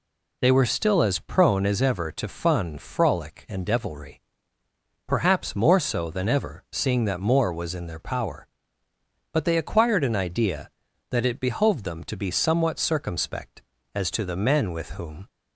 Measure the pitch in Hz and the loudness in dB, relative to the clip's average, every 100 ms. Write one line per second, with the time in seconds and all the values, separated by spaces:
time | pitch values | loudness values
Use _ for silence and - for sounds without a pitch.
0 | _ _ _ _ 127 131 127 - 214 196 | _ _ _ _ 4 4 4 2 2 4
1 | 107 90 - - 165 95 101 101 131 98 | 2 0 -2 4 6 6 2 2 0 0
2 | 80 - 107 - 170 143 87 76 - - | -4 -6 -10 -2 0 2 0 -6 -10 0
3 | 165 92 76 - - 95 90 117 98 73 | 2 2 -4 -16 -8 -6 0 0 -2 -8
4 | 71 - _ _ _ _ _ _ _ _ | -14 -18 _ _ _ _ _ _ _ _
5 | - 117 165 190 - 101 117 185 - 95 | -4 0 2 0 -2 2 4 4 2 -4
6 | 85 87 98 135 78 76 _ - 135 127 | -2 -2 0 0 -2 -12 _ -4 0 2
7 | 110 87 101 135 104 85 85 87 85 80 | 0 0 2 2 2 -2 -4 -6 -8 -10
8 | - 127 101 - - _ _ _ _ _ | -6 -4 -4 -6 -16 _ _ _ _ _
9 | _ _ _ 160 156 165 - 214 240 202 | _ _ _ -2 0 0 2 2 4 2
10 | 131 107 92 87 107 73 69 _ _ _ | 2 0 0 0 0 -2 -10 _ _ _
11 | _ 123 120 120 127 113 220 156 98 82 | _ -2 0 -2 -4 2 2 2 -4 -6
12 | 80 95 98 - - 165 160 - - 151 | -8 -4 -4 -2 0 2 0 -2 -2 -2
13 | - 90 - - - - _ _ _ 101 | -2 -4 -4 -6 -10 -20 _ _ _ -4
14 | 92 - 90 87 110 151 101 82 76 - | -2 -2 -4 0 2 2 0 -4 -6 -8
15 | 82 78 101 _ _ | -8 -10 -14 _ _